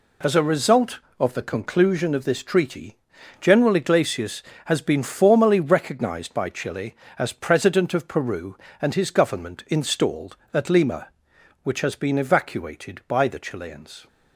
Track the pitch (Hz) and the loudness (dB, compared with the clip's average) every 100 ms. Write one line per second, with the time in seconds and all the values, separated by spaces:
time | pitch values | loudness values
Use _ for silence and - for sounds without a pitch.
0 | _ _ 151 160 151 151 127 240 233 - | _ _ 0 0 0 0 4 4 4 -8
1 | _ _ 127 127 - 120 - 175 190 175 | _ _ -2 -2 -6 -6 -2 2 2 2
2 | 170 143 135 120 - 185 135 - - _ | -2 -2 -2 -4 0 0 0 -10 -16 _
3 | _ _ - _ - 214 240 185 139 170 | _ _ -20 _ 4 6 6 2 2 2
4 | 151 - 107 - - - - 160 - 143 | 2 -4 -6 -10 -18 -20 -4 -2 0 0
5 | 123 - 190 226 220 202 143 175 - 135 | -2 2 4 6 4 2 2 0 0 -6
6 | 113 85 85 - 90 - 98 92 110 _ | -6 -6 -6 -6 -6 -6 -10 -8 -10 _
7 | - - 123 - - 170 196 190 180 170 | -20 -8 -8 -6 0 4 4 2 0 -4
8 | - 160 123 90 92 - - - 147 185 | -4 -4 -2 -6 -8 -16 -20 -6 -4 -2
9 | 185 - - 95 85 90 - 156 139 - | 0 2 2 -2 -10 -14 -4 -4 -2 0
10 | 120 76 95 - _ 156 - 180 139 80 | 0 -2 -14 -20 _ -6 2 2 2 -4
11 | - _ _ _ _ _ - - 143 - | -12 _ _ _ _ _ -6 -2 -4 -4
12 | 143 139 135 170 - 101 82 80 - 90 | -4 -2 2 0 0 -10 -10 -14 -16 -18
13 | _ 120 135 - - 95 87 76 78 - | _ 0 0 -2 -14 -12 -12 -14 -20 -20
14 | _ _ _ | _ _ _